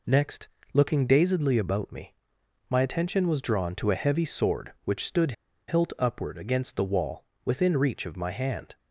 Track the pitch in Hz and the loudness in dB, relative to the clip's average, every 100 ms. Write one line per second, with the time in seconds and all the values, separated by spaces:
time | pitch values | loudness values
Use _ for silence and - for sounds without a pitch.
0 | - 135 147 - - _ _ 143 143 147 | 2 0 0 -8 -14 _ _ 2 2 2
1 | 123 139 180 185 143 120 90 101 98 - | 4 4 4 2 2 2 2 -2 -2 -10
2 | - _ _ _ _ _ _ 127 131 - | -14 _ _ _ _ _ _ 0 0 -2
3 | 175 202 180 151 - 104 87 90 104 92 | -2 0 0 0 0 0 0 -2 0 2
4 | 143 151 165 - 101 71 52 - - 101 | 0 0 -2 0 0 0 -6 -8 -4 -2
5 | - 175 165 117 _ _ - 165 165 - | 0 0 0 -2 _ _ -2 0 0 -2
6 | 123 - 76 80 101 127 127 - 95 95 | -4 -2 -8 -8 -2 -2 -2 -2 0 0
7 | 76 76 _ _ - 127 185 151 139 - | 0 -8 _ _ -4 2 2 2 0 -2
8 | 90 82 87 95 135 92 - - _ | -8 -6 -6 -4 -4 -4 -10 -20 _